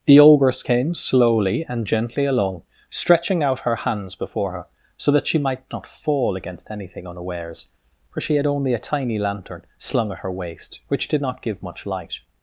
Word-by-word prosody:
The 145 -1 +10
ogress 140 -4 +8
came 125 +7 +1
slowly 120 - +3
and 120 -3 -4
gently 115 +6 0
along, 100 -10 0 0.3
stretching 170 0 +3
out 135 -2 0
her 115 -1 0
hands 100 -4 -3
before 100 -3 -4
her, 90 -2 -9 0.3
so - - +3
that 145 0 +2
she 160 - +2
might 130 -2 -2
not - - -8
fall 140 -10 -1
against 90 0 -9
anything 95 -4 -9
unawares, 85 -1 -8 0.4
for - - -6
she 150 - 0
had 145 0 +1
only 140 -3 0
a - - 0
tiny 125 -4 -2
lantern 100 -2 -5
slung 110 -4 0
at 95 - -10
her 95 - -5
waist, 90 -3 -7
which - - -1
did 150 -2 0
not 130 -1 -4
give 110 -5 -5
much 90 0 -10
light. 95 -4 -6
115 Hz, 190 wpm, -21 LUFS, 95-140 Hz, 0.4 s, The